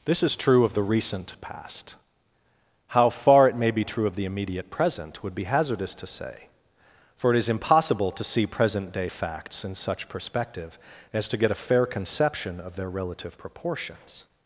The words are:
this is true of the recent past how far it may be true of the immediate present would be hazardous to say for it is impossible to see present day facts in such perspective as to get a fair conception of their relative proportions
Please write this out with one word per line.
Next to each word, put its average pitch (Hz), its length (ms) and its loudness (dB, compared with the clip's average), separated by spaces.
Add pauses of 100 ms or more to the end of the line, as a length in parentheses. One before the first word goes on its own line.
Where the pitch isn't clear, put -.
this 170 180 2
is - 120 2
true 123 300 6
of 107 80 -2
the 107 80 2
recent 101 600 -2
past - 540 -14 (920)
how 120 240 6
far 139 360 8
it 117 80 2
may 117 140 2
be 107 140 0
true 107 240 -2
of 92 80 -2
the 98 100 -2
immediate 95 460 -6
present 85 520 -4
would 95 120 -8
be 98 80 -6
hazardous 113 520 -2
to - 120 -12
say - 400 -12 (680)
for 123 160 2
it 120 60 4
is 113 120 2
impossible 110 600 4
to - 120 -8
see 107 240 0
present 101 440 0
day 92 180 -4
facts - 580 -8
in 92 100 -8
such - 320 -6
perspective - 720 -8 (340)
as 107 140 -2
to 117 100 -2
get 107 140 2
a 98 40 0
fair 123 300 2
conception 98 760 -4
of 87 140 -12
their 95 140 -6
relative 90 500 -8
proportions - 880 -10 (200)